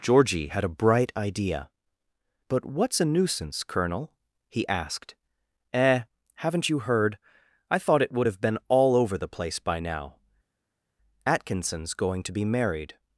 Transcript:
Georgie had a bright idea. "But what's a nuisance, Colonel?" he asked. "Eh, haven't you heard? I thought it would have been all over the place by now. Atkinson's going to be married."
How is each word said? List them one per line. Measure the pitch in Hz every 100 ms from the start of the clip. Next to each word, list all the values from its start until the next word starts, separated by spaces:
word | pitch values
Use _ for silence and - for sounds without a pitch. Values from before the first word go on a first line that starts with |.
Georgie | - 131 131 87
had | 73 98
a | 92
bright | 82 110 117 123 -
idea. | 104 98 95 73 69 _ _ _ _ _ _ _ _
"But | 131
what's | - 139 247 -
a |
nuisance, | 165 160 185 - 76 -
Colonel?" | - - 87 87 156 _ _ _ _
he | 113 -
asked. | 92 76 - - - _ _ _ _ _
"Eh, | 123 131 127 117 _ _
haven't | - 160 175 160
you | 151
heard? | 113 117 107 104 _ _ _ _ _
I | 185
thought | - 151
it | 127
would | 120 120
have | 95
been | 110 107 _
all | 127 135
over | 123 113 95
the | - -
place | 85 -
by | - 85
now. | 85 80 71 _ _ _ _ _ _ _ _ _ _ _ 131
Atkinson's | 156 - 95 - 82 80 -
going | 92 92
to | 90
be | 92 104
married." | 120 113 78 78 - _